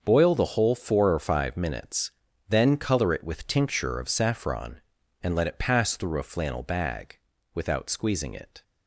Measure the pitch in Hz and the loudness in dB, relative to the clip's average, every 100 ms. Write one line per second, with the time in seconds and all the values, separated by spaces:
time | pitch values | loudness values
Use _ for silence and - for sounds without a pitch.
0 | - 123 175 147 87 - 110 123 - 104 | 4 6 6 4 0 2 2 0 0 4
1 | 101 80 - 76 67 - 85 64 - - | 4 2 2 0 0 -2 -4 -4 -4 -4
2 | - _ _ _ - 110 127 143 - 127 | -4 _ _ _ 0 2 4 2 2 2
3 | 101 80 80 80 - 139 143 - 65 62 | 2 0 -4 -8 -2 0 0 -2 -4 -4
4 | 65 - 113 117 - 60 58 - _ _ | -2 0 0 0 -4 -4 -8 -14 _ _
5 | _ _ 90 85 80 - - 123 110 - | _ _ 0 0 0 -2 0 2 0 -2
6 | 92 76 - - 76 62 62 87 76 55 | -2 -4 -4 -4 -4 -4 -4 -4 -2 -6
7 | - - _ _ _ 85 82 71 - - | -14 -20 _ _ _ -6 -2 -4 -2 -2
8 | 110 92 71 52 50 - _ _ | 0 -2 -4 -10 -16 -20 _ _